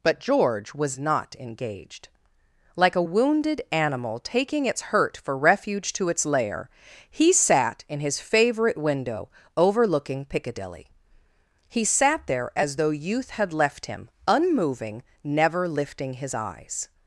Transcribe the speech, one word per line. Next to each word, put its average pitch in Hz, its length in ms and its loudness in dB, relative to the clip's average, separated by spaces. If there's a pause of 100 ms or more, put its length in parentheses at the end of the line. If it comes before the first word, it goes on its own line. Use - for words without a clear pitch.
But 160 160 2
George 131 540 0
was 139 240 -4
not 143 420 -2
engaged. 113 680 -10 (680)
Like 180 200 4
a 180 80 4
wounded 277 600 2 (100)
animal 127 480 0
taking 277 460 -2
its - 160 -2
hurt - 360 0
for 139 200 -4
refuge 196 560 2
to 190 140 -2
its 170 180 0
lair, 123 440 0 (400)
he 330 240 4
sat 131 560 2
in 147 100 -6
his 143 200 -4
favourite 226 580 2
window 135 520 -2 (280)
overlooking 165 680 2
Piccadilly. 98 600 -8 (800)
He 226 160 -2
sat 285 440 2
there 123 280 -2
as 143 220 -2
though 156 140 2
youth 170 400 -4
had 196 220 -4
left 156 340 -2
him, 101 240 -12 (160)
unmoving, 180 760 0 (220)
never 160 440 2
lifting 147 460 -4
his 127 200 -8
eyes. 98 540 -8 (180)